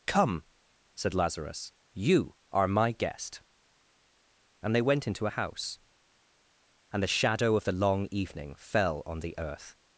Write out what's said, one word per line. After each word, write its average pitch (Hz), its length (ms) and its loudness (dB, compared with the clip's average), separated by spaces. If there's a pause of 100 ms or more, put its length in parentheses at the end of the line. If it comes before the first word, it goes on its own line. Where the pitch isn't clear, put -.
"Come," 110 400 2 (500)
said 92 180 -2
Lazarus, 82 580 -2 (220)
"you 120 420 2 (160)
are 95 160 4
my 107 240 2
guest." - 500 -6 (1200)
And 107 140 0
they 120 60 4
went 139 260 2
into 107 200 -2
a 104 40 0
house. - 500 -6 (1120)
And 101 120 0
the 95 40 0
shadow 110 480 2
of 104 100 0
the 98 60 0
long 98 400 2
evening 78 460 -6
fell 90 480 -2
on 82 140 -6
the 85 180 -8
earth... 76 380 -10 (240)